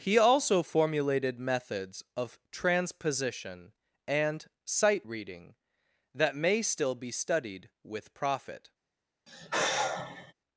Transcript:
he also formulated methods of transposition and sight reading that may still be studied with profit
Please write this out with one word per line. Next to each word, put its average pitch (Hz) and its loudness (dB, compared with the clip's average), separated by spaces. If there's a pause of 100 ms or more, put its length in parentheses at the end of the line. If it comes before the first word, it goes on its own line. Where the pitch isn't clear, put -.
he 196 4
also 226 6
formulated 143 0
methods 123 -4 (160)
of 123 -6 (140)
transposition 135 -2 (340)
and 151 -2 (160)
sight 208 2
reading 95 -10 (580)
that 139 2
may 180 2
still 143 0
be 123 -8
studied 113 -4 (120)
with 107 -10
profit 135 -4 (1900)